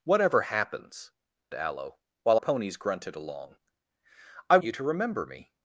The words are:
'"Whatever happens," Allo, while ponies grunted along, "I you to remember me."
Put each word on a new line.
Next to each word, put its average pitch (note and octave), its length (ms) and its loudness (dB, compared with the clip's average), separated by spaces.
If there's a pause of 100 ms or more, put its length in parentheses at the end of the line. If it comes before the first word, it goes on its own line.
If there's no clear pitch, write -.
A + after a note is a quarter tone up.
'"Whatever F3 380 4
happens," - 720 -4 (420)
Allo, C#2 440 -6 (260)
while A2+ 160 6
ponies A2 400 0
grunted F#2+ 400 -6
along, C#2+ 400 -12 (920)
"I F#3 120 8
you A2+ 100 -4
to C3+ 120 -6
remember E3 420 -2
me." C2 260 -18 (120)